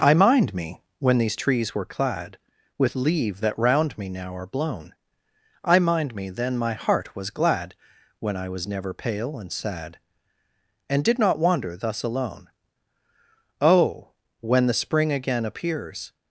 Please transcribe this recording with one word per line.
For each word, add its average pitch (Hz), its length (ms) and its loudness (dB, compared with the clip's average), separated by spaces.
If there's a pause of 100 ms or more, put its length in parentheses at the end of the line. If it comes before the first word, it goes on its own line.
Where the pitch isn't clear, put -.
I 147 120 8
mind 190 400 4
me 85 260 -6 (160)
when 127 220 4
these 113 160 0
trees 120 400 0
were 98 100 -2
clad 95 540 -6 (360)
With 135 200 2
leave 131 460 -2
that 107 160 0
round 131 420 2
me 98 100 -6
now 92 260 -6
are 92 120 -8
blown, 131 480 -6 (680)
I 180 140 6
mind 165 380 0
me 98 160 -6
then 123 260 -2
my 117 160 0
heart 113 420 -2
was 98 140 -6
glad, 104 460 -2 (440)
When 104 160 -2
I 92 140 -6
was 92 160 -6
never 98 300 -6
pale 120 420 -6
and 98 140 -10
sad. 82 480 -8 (920)
And 143 160 0
did 240 140 2
not 196 180 2
wander 147 400 0
thus 110 240 -4
alone. 113 480 -6 (1120)
Oh! 156 480 4 (300)
when 123 260 4
the 120 80 2
Spring 156 380 0
again 127 340 -2
appears. 113 680 -8 (180)